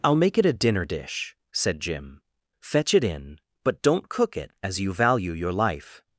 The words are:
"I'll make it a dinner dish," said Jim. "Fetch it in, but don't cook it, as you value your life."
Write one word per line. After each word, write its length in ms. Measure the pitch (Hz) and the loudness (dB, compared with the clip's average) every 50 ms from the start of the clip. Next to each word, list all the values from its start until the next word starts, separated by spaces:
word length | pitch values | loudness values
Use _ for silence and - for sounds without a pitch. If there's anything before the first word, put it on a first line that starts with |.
| - | 4
"I'll 120 | 143 147 | 4 4
make 220 | 156 170 196 - | 4 4 4 4
it 80 | 226 190 | 4 2
a 80 | 180 | 2
dinner 340 | 127 - - 117 107 95 87 | 2 2 2 2 2 2 -2
dish," 500 | - 87 78 - - - - - - _ _ _ _ | -2 -6 -8 -6 -10 -10 -10 -10 -10 _ _ _ _
said 280 | - - - 104 82 76 | -8 -4 -2 -2 -2 -4
Jim. 420 | - 90 80 71 69 67 69 73 _ _ _ _ _ _ _ _ | -6 -6 -6 -6 -8 -14 -18 -20 _ _ _ _ _ _ _ _
"Fetch 340 | - - - 147 151 - - | -12 -2 -2 0 0 4 2
it 100 | 190 135 | 4 2
in, 360 | 98 80 71 69 69 76 - _ _ _ _ _ | 2 -4 -6 -10 -14 -18 -20 _ _ _ _ _
but 180 | 135 160 _ | -4 -2 _
don't 260 | - 143 160 190 - | 2 2 2 2 -2
cook 300 | _ - - 240 - - | _ -2 -2 -2 -2 -2
it, 140 | - 69 - _ _ - | -12 -12 -12 _ _ -8
as 160 | 95 95 98 | -8 -4 -4
you 140 | 98 95 92 | -4 -4 0
value 380 | 87 117 120 131 120 92 87 | 2 4 4 4 2 0 -4
your 200 | 82 82 85 87 | -4 -4 -4 -2
life." 500 | 90 98 110 107 80 71 - - - - _ _ _ | 0 0 0 0 -2 -4 -12 -20 -20 -20 _ _ _